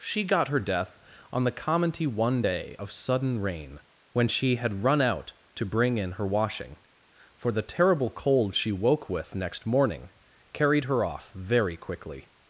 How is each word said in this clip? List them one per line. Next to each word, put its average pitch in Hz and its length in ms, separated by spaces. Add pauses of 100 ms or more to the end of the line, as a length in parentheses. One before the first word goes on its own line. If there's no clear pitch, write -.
She - 220
got 175 240
her 139 120
death 92 400 (320)
on 127 120
the 123 80
commonty 160 560
one 120 340
day 90 380
of 98 140
sudden 127 480
rain, 78 400 (320)
when 120 160
she 127 280
had 107 280
run 143 180
out 101 320 (220)
to 110 100
bring 117 320
in 92 160
her 101 140
washing, 104 500 (560)
for - 180
the 107 100
terrible 165 480
cold 123 460
she - 180
woke 120 360
with 85 260
next 92 300
morning 113 440 (420)
carried 147 340
her 127 180
off 76 280
very 92 440
quickly. 78 520 (220)